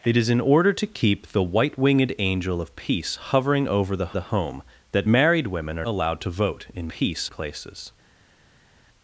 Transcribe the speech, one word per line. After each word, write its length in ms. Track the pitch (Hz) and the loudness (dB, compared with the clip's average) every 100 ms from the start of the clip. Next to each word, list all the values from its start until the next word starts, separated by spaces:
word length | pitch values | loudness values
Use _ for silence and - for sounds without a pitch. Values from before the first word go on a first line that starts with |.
It 140 | 120 117 | 2 2
is 140 | 113 | 4
in 100 | 120 | 2
order 320 | 123 147 185 | 4 4 4
to 140 | 196 208 | 0 -6
keep 400 | - 107 101 - | 0 0 0 -2
the 160 | 104 | -2
white 340 | 90 98 147 - | 2 2 0 2
winged 380 | 139 135 127 - | 4 4 2 0
angel 420 | 95 95 92 87 | -2 -2 -2 -4
of 160 | 82 | -6
peace 420 | - - 101 - - | -10 -4 -4 -4 -8
hovering 500 | - 135 131 143 139 | 0 0 2 0 2
over 280 | 101 95 | 0 0
the 220 | 95 87 | -2 -2
the 220 | 95 - | -4 -2
home 320 | 107 78 67 - - _ | -2 -2 -8 -16 -20 _
that 160 | 101 107 | 0 4
married 400 | 120 156 170 117 | 4 4 2 -2
women 320 | 87 78 80 | -4 -4 -4
are 80 | 98 | -4
allowed 340 | 101 82 80 | 0 -2 -2
to 100 | 98 | -4
vote 340 | 87 101 71 - | -2 -2 -2 -12
in 160 | - 82 | -10 -10
peace 420 | - 117 82 - | -4 -4 -2 -10
places. 640 | - 76 - - - - _ _ _ _ _ _ _ _ _ _ _ | -8 -10 -10 -16 -16 -18 _ _ _ _ _ _ _ _ _ _ _